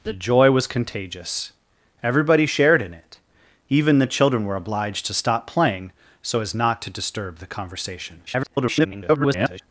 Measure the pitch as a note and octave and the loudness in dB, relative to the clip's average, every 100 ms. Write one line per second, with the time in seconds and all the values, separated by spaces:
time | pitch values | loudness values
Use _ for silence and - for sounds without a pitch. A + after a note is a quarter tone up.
0 | - G2 G2 B2 C3+ C3 - B2 A#2 G#2 | -8 -8 2 6 8 6 0 -4 -4 -6
1 | F#2+ F2+ E2+ - - _ _ _ _ _ | -10 -12 -10 -10 -10 _ _ _ _ _
2 | A#2+ C3+ D#3 D#3+ D3+ - C#3+ E3 F#2 E2 | 0 0 4 4 2 4 4 4 0 -14
3 | _ - _ _ _ _ _ C#3+ D3+ C#3 | _ -20 _ _ _ _ _ 2 4 4
4 | C3 - C#3 B2 G2+ G2 F2 G#2 G#2 G2 | 2 2 2 2 -2 -6 -4 -4 -4 -6
5 | - G2 - A#2 - - D#3 F#2+ F#2 _ | -6 -4 -2 -2 -2 0 0 0 -12 _
6 | _ _ - A#2 G#2 A2 A#2 A#2 - G2 | _ _ -4 -4 -4 0 0 0 -8 -10
7 | - A2+ G2 D#2+ F#2+ - F#2 F2+ - F#2 | -8 -8 -10 -12 -12 -10 -10 -10 -10 -10
8 | - E2 - C3 C3+ - B2 - D3+ G2+ | -14 -16 -6 -4 -2 -2 0 0 0 -2
9 | G#2+ D3+ C#3 C3+ - - _ | -2 2 2 2 -2 -4 _